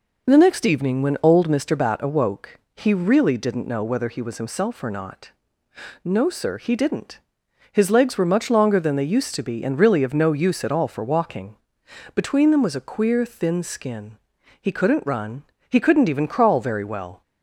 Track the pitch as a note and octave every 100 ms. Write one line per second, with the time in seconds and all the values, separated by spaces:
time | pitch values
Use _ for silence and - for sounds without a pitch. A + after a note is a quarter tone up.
0 | _ _ - C#4+ F#4 - A3+ C#3 C3+ C3
1 | C#3 C#3+ D#3+ F3 E3 C#3+ - D3 B2+ G#2+
2 | C#3 D3+ A2+ G2 - - _ - G#3+ G3
3 | F3 C#4+ G#3 A#2+ B2 A2+ - A2+ A2 B2
4 | A#2 - A#2 A2 A2+ - G#3 - B2 G2+
5 | F#2+ - - _ _ _ _ - - -
6 | E3+ G3+ D#4+ - - F#2+ - A#3+ C#4 D#3+
7 | - - _ _ _ _ _ - F#3+ A3+
8 | B3+ - F3 G3+ - A3 G#3+ G3+ D#3 C#3
9 | C#3+ A3+ - - A#2+ A#2 C3 C3+ A3 F3
10 | C3 D3+ D#3+ D3 F3+ - A#2 D3+ C#3 -
11 | A2 D#3+ E3 G#2 G2 A2 _ _ _ -
12 | - - - C#4 D4+ D4+ G#3+ C3+ - -
13 | A3 A#3+ A#3+ - E3 F3 E3+ - C3+ A2+
14 | G#2 G#2+ _ _ _ _ G3+ - F#3+ D4+
15 | C#3 A#2+ G#2+ B2+ _ _ _ B3+ - D4+
16 | G#3 C3+ D3+ - A3+ D3 A#2+ G#2+ G2+ G#2
17 | F2+ - _ _